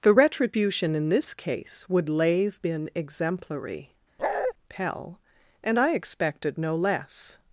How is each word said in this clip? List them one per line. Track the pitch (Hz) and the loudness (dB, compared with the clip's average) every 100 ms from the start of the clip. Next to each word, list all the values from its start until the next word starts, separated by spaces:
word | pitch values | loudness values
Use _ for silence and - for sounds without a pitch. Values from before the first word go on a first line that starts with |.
The | 214 | 8
retribution | 208 302 - 240 220 202 - 170 | 8 6 4 -2 2 0 0 0
in | 156 156 | 0 2
this | 214 - | 0 0
case | - 170 113 - - - | -8 -6 -6 -6 -14 0
would | 180 151 | 0 2
lave | 156 165 175 202 202 | 2 4 4 0 -2
been | 175 160 156 | -4 -4 -4
exemplary; | - 147 - 165 175 - 147 110 85 135 _ _ - 403 415 508 - _ | -6 -8 -4 -2 -2 -6 -8 -8 -10 -12 _ _ -6 -4 0 -2 -4 _
pell | - 185 - - 180 _ _ _ _ | -6 -4 -4 -10 -16 _ _ _ _
and | - 226 | 0 2
I | 285 | 2
expected | 269 - - 160 - 151 139 | 2 -4 -2 -2 -2 -6 -2
no | 160 160 | -2 0
less. | 190 180 - - - - _ | 0 -2 -6 -12 -12 -14 _